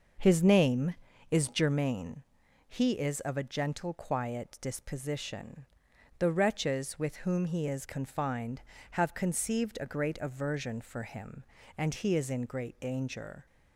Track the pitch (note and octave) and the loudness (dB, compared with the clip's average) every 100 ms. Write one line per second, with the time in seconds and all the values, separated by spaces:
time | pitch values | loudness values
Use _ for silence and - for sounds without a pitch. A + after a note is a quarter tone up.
0 | _ - G3 E3+ F#3 G3+ C#3+ B2 D3+ - | _ 4 6 8 8 8 8 4 0 -4
1 | - - - D#3+ C#3 - D#3 C#3+ C#3 G#2+ | -14 -20 0 2 2 2 4 4 2 0
2 | F2 - - _ _ _ _ - B3 A3 | -6 -10 -18 _ _ _ _ 0 0 2
3 | C#3+ C#3 C#3+ C3+ C3+ - C#3+ D3+ F3 E3 | -2 -2 -4 -4 -4 -2 -2 -2 -6 -8
4 | - C3 A#2+ A#2+ - - C3 - - C#3 | -4 -2 -2 -4 -8 -8 -8 -8 -8 -8
5 | C#3 D3 - G#2+ - - C3+ _ _ _ | -4 -6 -6 -10 -12 -16 -20 _ _ _
6 | - - F3 E3 G3+ - D3+ C3+ C3+ - | -20 0 2 4 2 2 -2 0 -4 -4
7 | D3+ - F3+ F3+ F3 E3+ D3 C#3 - C#3 | -4 -2 0 0 0 0 -2 -4 -6 -6
8 | C3+ - C#3+ A#2+ A#2 C3+ - - - - | -4 -2 0 -2 -4 -8 -12 -20 -8 0
9 | E3+ - F#3 D#3+ - A3+ A3+ - C#3 D3 | 0 2 0 0 0 0 0 -4 -6 -2
10 | D3 D#3+ - C3 C#3+ D3 C3 A2+ - A#2+ | -2 -2 -6 -2 -2 -2 -4 -6 -8 -8
11 | A2+ A2 G2 - - - - - D#3 - | -8 -10 -12 -14 -18 -20 -16 -2 -2 0
12 | G#3 E3+ C3+ B2+ B2 C3 A#2+ - B2+ C3 | 2 2 2 -2 -2 -6 -8 -6 -4 -2
13 | C3 A2 G#2+ - - _ _ | -4 -6 -10 -14 -20 _ _